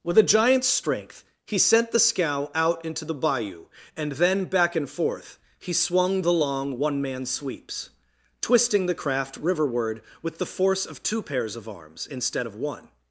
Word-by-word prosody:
With 175 Hz, +3 st, -2 dB
a 220 Hz, -, +10 dB
giant's 250 Hz, +5 st, +5 dB
strength 245 Hz, -, 0 dB, 0.2 s
he 210 Hz, -, -3 dB
sent 230 Hz, +4 st, +6 dB
the 235 Hz, -, +3 dB
scow 160 Hz, -11 st, +3 dB
out 165 Hz, +1 st, +1 dB
into 160 Hz, 0 st, -5 dB
the 160 Hz, -, -4 dB
bayou, 120 Hz, -, -3 dB, 0.3 s
and 150 Hz, -2 st, -4 dB
then 185 Hz, +6 st, +2 dB
back 175 Hz, -1 st, +1 dB
and 145 Hz, -5 st, -2 dB
forth -, -, -4 dB, 0.2 s
he 180 Hz, -, -6 dB
swung 185 Hz, +2 st, +3 dB
the 175 Hz, 0 st, +2 dB
long 140 Hz, -5 st, -1 dB
one 145 Hz, -1 st, -1 dB
man 130 Hz, -1 st, -5 dB
sweeps, 135 Hz, +1 st, -5 dB, 0.5 s
twisting 235 Hz, -5 st, +4 dB
the 180 Hz, -1 st, -1 dB
craft 135 Hz, -2 st, -3 dB
riverward 120 Hz, -10 st, -1 dB, 0.2 s
with 165 Hz, 0 st, -6 dB
the -, -, -2 dB
force 190 Hz, 0 st, 0 dB
of -, -, -13 dB
two 225 Hz, +1 st, -1 dB
pairs 125 Hz, -, -4 dB
of 115 Hz, -1 st, -11 dB
arms 80 Hz, -6 st, -10 dB
instead 125 Hz, -2 st, -2 dB
of 105 Hz, -, -13 dB
one. 130 Hz, +1 st, -7 dB
160 Hz, 180 wpm, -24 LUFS, 135-185 Hz, 0.5 s, a